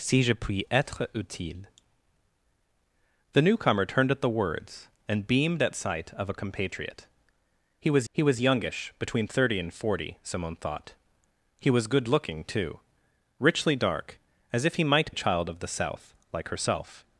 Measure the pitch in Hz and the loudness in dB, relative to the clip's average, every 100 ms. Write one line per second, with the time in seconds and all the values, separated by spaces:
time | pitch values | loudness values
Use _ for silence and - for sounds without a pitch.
0 | - 131 120 113 - 98 - 127 - - | 4 4 4 0 -2 -4 2 0 0 -6
1 | 123 113 92 - 85 87 98 _ _ _ | -6 -6 -8 -8 -10 -10 -16 _ _ _
2 | _ _ _ _ _ _ _ _ _ _ | _ _ _ _ _ _ _ _ _ _
3 | _ _ _ 135 165 226 139 101 95 - | _ _ _ 4 6 4 4 2 2 2
4 | 131 139 127 113 92 76 - - - _ | 2 2 0 2 0 -2 -8 -20 -20 _
5 | - 104 101 127 156 170 123 - 101 82 | -4 -4 2 2 2 0 -2 -2 -6 -6
6 | - - 98 - 101 - 92 - - - | -8 -8 -6 -6 -8 -6 -6 -6 -10 -12
7 | - _ _ _ _ _ _ _ 160 143 | -20 _ _ _ _ _ _ _ 2 2
8 | 113 - 147 117 131 127 85 - - _ | 2 2 2 4 2 2 0 -6 -12 _
9 | - 120 107 - 127 98 85 - 110 92 | -4 -2 0 2 2 2 -4 -4 -2 -2
10 | 80 - - 95 82 80 - 76 - - | -4 -10 -8 -6 -6 -6 -6 -6 -10 -20
11 | _ _ _ _ _ _ 143 123 110 139 | _ _ _ _ _ _ 2 2 4 0
12 | 117 147 - 80 - 113 80 - _ _ | 4 0 0 -8 -4 -2 -2 -6 _ _
13 | _ _ _ _ 135 - 165 131 104 78 | _ _ _ _ 2 2 0 2 0 0
14 | - - _ _ _ 120 156 - 156 147 | -8 -20 _ _ _ 0 0 0 2 2
15 | 156 - - 87 87 82 87 - 82 - | 2 -2 0 0 -2 -6 -8 -4 -4 -6
16 | - _ _ 82 - 87 - 87 - - | -16 _ _ -8 -6 -4 -2 -2 -4 -20
17 | _ | _